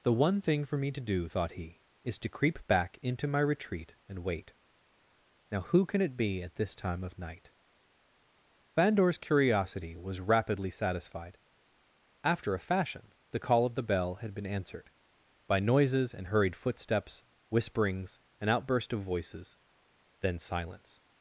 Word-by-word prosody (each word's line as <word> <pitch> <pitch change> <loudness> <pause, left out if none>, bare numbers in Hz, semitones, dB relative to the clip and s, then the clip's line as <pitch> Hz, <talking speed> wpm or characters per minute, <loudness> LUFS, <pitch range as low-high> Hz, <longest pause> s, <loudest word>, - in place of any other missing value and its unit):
"The 120 - +5
one 160 - +4
thing 150 -5 +1
for 145 +1 -2
me 140 0 -1
to 140 0 -7
do," 95 -8 -1
thought 85 +1 -2
he, 85 -2 -13 0.2
"is - - -4
to - - -5
creep - - 0
back 90 0 +3
into 125 +3 -2
my 145 0 +2
retreat 135 - -2
and 95 -3 -10
wait. 85 -4 -5 1.0
Now 100 - -1
who 175 - +5
can 200 +2 0
it 170 -9 0
be 100 -6 0
at 90 0 -11
this 105 -3 -2
time 90 -1 -4
of 90 0 -10
night?" 85 -1 -12 1.1
Fandor's 180 -1 +4
curiosity 100 - +2
was 95 +2 -7
rapidly 105 -2 +2
satisfied 90 -1 -5 0.9
after - - +1
a - - -3
fashion! - - -1 0.2
The - - -3
call 120 0 +5
of 120 -1 -3
the 130 - -1
bell 90 -5 0
had 105 +1 -9
been 100 0 -7
answered 95 -2 -7 0.6
by 100 - +4
noises 130 +3 +4
and 95 -5 -10
hurried 95 -2 +3
footsteps, - - -2 0.3
whisperings, 110 -5 0 0.2
an 105 - -1
outburst 125 0 +2
of 110 - -1
voices, 90 -3 -6 0.6
then 90 -3 0
silence... 85 0 -7
100 Hz, 160 wpm, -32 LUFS, 90-130 Hz, 1.1 s, The